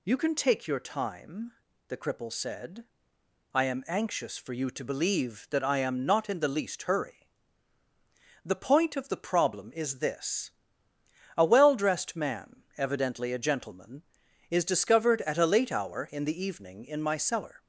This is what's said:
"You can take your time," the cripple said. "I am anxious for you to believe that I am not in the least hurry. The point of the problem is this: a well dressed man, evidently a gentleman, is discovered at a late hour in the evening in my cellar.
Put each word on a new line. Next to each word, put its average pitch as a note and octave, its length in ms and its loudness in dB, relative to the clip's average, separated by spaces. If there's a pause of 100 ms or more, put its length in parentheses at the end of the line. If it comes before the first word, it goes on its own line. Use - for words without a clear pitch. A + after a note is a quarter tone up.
"You A3 140 0
can E4 180 0
take - 320 0
your C#3 140 0
time," C#3 720 -6 (380)
the B2+ 80 -4
cripple A#2+ 340 -6
said. B2+ 540 -8 (680)
"I C3 120 4
am C3 200 -2
anxious F#3 520 -4
for - 160 -8
you C3 160 -2
to B2+ 140 -10
believe C#3 680 -2
that C3+ 140 0
I C#3 160 0
am B2+ 260 0
not G#3+ 240 2
in F#3 100 -4
the D3 80 0
least C#3 360 -4
hurry. - 440 -4 (1160)
The F3+ 100 -2
point D#4+ 400 4
of C4+ 140 -4
the - 80 0
problem A2 560 0
is C3+ 260 -6
this: - 520 -4 (840)
a E3 80 6
well C4 320 8
dressed G3 400 0
man, C3+ 480 -4 (140)
evidently B2+ 560 -2
a A#2+ 120 -4
gentleman, A#2+ 580 -4 (460)
is E3+ 140 2
discovered A3 600 4
at D3+ 140 -2
a E3+ 80 6
late A3 260 2
hour G#2 420 -2
in D3 100 -2
the D#3 200 -2
evening G2+ 420 -8
in D3+ 160 -6
my D#3 160 0
cellar. - 400 -4 (100)